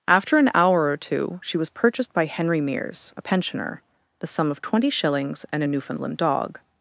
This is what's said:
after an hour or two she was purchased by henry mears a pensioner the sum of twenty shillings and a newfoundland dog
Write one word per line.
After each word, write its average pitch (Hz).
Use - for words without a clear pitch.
after 190
an 285
hour 175
or 143
two 147
she -
was 160
purchased -
by 165
henry 165
mears -
a -
pensioner -
the 160
sum 156
of 143
twenty 240
shillings 143
and 151
a 143
newfoundland 143
dog 139